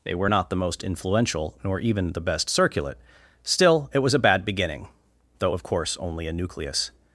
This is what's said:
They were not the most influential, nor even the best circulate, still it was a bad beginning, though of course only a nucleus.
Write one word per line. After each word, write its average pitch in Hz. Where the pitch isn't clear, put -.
They 92
were 95
not 101
the 95
most 92
influential, 92
nor 95
even 98
the 82
best 82
circulate, 85
still 160
it 139
was 135
a 139
bad 98
beginning, 92
though 92
of 90
course 85
only 82
a 80
nucleus. 82